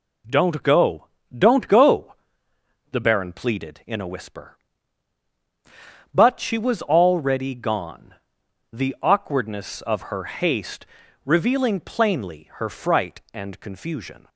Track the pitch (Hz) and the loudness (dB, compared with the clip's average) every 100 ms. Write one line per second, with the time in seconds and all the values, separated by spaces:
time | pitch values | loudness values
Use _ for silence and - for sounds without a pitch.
0 | _ _ 113 135 180 151 - 156 127 85 | _ _ 0 2 2 0 2 4 4 -2
1 | _ _ _ 123 214 262 - 214 285 85 | _ _ _ 4 4 4 4 6 6 4
2 | - _ _ _ _ _ _ _ _ 123 | -2 _ _ _ _ _ _ _ _ -2
3 | 113 107 90 - 127 104 80 - - 110 | 0 0 -2 -6 -4 -4 -8 -16 -10 -8
4 | 92 90 - 76 73 _ _ _ _ _ | -6 -10 -12 -18 -18 _ _ _ _ _
5 | _ _ _ _ _ _ _ - - - | _ _ _ _ _ _ _ -20 -20 -20
6 | _ 143 233 247 - 226 233 208 - 160 | _ 4 4 4 -6 -2 -2 -4 2 4
7 | 180 180 135 131 131 127 117 107 85 58 | 4 2 -2 -2 -4 -6 -2 -2 -4 -12
8 | 52 - _ _ _ _ _ 113 131 - | -20 -20 _ _ _ _ _ -6 -6 -2
9 | 147 196 - 139 110 104 - - - 107 | 0 0 0 -4 -4 -8 -10 -12 -4 -6
10 | - 98 87 - 175 117 92 - - - | -4 -10 -8 -4 -2 -2 -6 -16 -18 -20
11 | _ _ 135 170 190 262 254 196 - - | _ _ -2 0 2 0 0 -2 -6 -2
12 | 214 160 95 76 - - 107 - 175 156 | 0 0 -6 -12 -18 -8 -8 -6 0 0
13 | 90 - _ 110 98 92 104 95 165 147 | 0 -12 _ -10 -10 -10 -14 -10 -8 -8
14 | - 60 _ | -10 -18 _